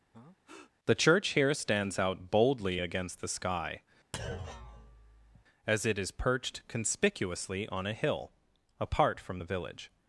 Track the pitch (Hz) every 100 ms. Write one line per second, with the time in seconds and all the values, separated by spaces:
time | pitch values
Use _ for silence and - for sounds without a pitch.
0 | _ 117 139 - - - - _ - 113
1 | - 180 - - 139 151 - 104 101 98
2 | 95 92 92 107 123 131 98 90 87 92
3 | 90 - 92 - 92 90 78 76 _ _
4 | _ - - 90 - - - - - -
5 | - - - - _ _ - 110 113 101
6 | 92 - 131 127 - - - 120 107 -
7 | 202 - 95 87 - 95 110 95 95 110
8 | 151 82 60 _ _ _ _ _ 107 -
9 | 139 98 - 92 82 95 76 - - _